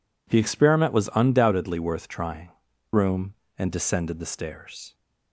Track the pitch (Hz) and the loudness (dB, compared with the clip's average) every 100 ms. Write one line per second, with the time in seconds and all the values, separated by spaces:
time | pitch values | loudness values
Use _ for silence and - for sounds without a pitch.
0 | _ _ _ 113 110 - 147 156 160 110 | _ _ _ 2 2 4 4 4 2 0
1 | 98 110 127 127 113 92 82 85 85 82 | 0 2 4 4 4 2 -2 -4 -4 -4
2 | - - 85 78 87 _ _ _ _ 107 | -8 -8 -8 -8 -16 _ _ _ _ 0
3 | 98 92 95 - _ - 92 87 - 92 | 2 -2 -6 -12 _ -6 -4 -4 -4 -2
4 | 82 82 82 - 80 - - - - _ | -4 -6 -10 -10 -10 -10 -18 -20 -20 _
5 | _ _ _ | _ _ _